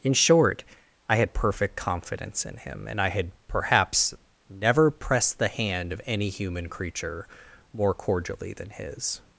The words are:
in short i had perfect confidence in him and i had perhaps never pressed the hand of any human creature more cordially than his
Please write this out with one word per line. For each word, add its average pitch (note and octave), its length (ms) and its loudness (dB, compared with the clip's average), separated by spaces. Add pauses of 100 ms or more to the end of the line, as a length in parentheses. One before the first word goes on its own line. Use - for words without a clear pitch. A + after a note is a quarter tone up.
in C3+ 100 4
short C#3+ 500 6 (440)
i A2 100 4
had A2 160 2
perfect - 420 0
confidence - 720 -6
in G#2 120 -12
him - 320 -12
and G#2+ 100 -4
i F#2+ 100 2
had F2+ 220 -4 (160)
perhaps - 640 2 (360)
never A#2 400 4
pressed - 500 0
the A2 100 0
hand F#2 440 -4
of F#2 140 -8
any G#2 240 -2
human F2 380 -6
creature E2+ 600 -8 (460)
more G2+ 200 2
cordially F#2+ 600 -2
than - 160 -10
his - 500 -8 (180)